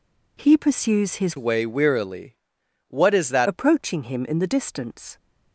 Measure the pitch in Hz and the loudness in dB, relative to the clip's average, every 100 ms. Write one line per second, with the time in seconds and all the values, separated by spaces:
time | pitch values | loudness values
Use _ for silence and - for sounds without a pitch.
0 | _ _ _ - 285 302 294 - - 208 | _ _ _ -2 4 4 4 -2 0 0
1 | 202 - 185 143 117 113 113 123 151 127 | -2 -4 -6 -2 -2 0 -2 2 2 2
2 | 98 92 107 _ _ _ _ _ _ 131 | -4 -10 -14 _ _ _ _ _ _ 2
3 | 185 202 131 127 123 180 285 285 - 165 | 4 4 0 0 0 0 0 0 0 -8
4 | 113 127 127 165 180 269 - - - - | -6 -6 -4 -2 0 -2 -4 -10 -10 -12
5 | - - _ _ _ | -20 -20 _ _ _